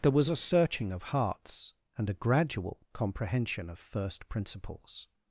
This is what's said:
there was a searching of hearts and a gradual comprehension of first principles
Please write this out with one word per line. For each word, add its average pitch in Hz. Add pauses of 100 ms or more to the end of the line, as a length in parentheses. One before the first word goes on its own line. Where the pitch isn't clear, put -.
there 143
was 143
a 170
searching 160
of 90
hearts - (200)
and 107
a 101
gradual 120 (120)
comprehension 107
of 85
first -
principles - (220)